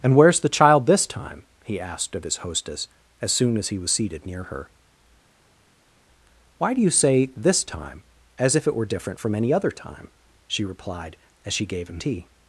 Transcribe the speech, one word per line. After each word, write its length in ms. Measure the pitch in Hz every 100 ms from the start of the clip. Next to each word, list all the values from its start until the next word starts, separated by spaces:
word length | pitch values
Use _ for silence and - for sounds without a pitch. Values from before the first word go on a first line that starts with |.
"And 120 | 127
where's 240 | 135 160 175
the 100 | 147
child 380 | - 151 151 120
this 180 | 190
time?" 400 | - - - 73 _ _
he 160 | - 98
asked 360 | 90 82 -
of 80 | 95
his 140 | 82 -
hostess 500 | 90 82 - 73 - _ _ _
as 100 | 110
soon 240 | - 123
as 140 | 113 95
he 80 | 98
was 140 | 87
seated 340 | - 107 80
near 180 | 92 90
her. 260 | 90 67 69 _ _ _ _ _ _ _ _ _ _ _ _ _ _ _ _ _ _ _
"Why 160 | 202
do 80 | 262
you 80 | 196
say 400 | - 147 131 131
'this 340 | 107 135 185
time' 400 | - 82 73 73 _ _ _ -
as 180 | 131 147
if 100 | 151
it 100 | 113
were 100 | 107
different 340 | 104 - 92
from 160 | 110 104
any 180 | 117
other 180 | 175 -
time?" 380 | - - 76 - _ _ _ _
she 160 | -
replied 520 | 98 90 - 87 80 - _ _ 101
as 80 |
she 120 | - 104
gave 220 | 90 85
him 120 | 87
tea. 320 | 147 92 - _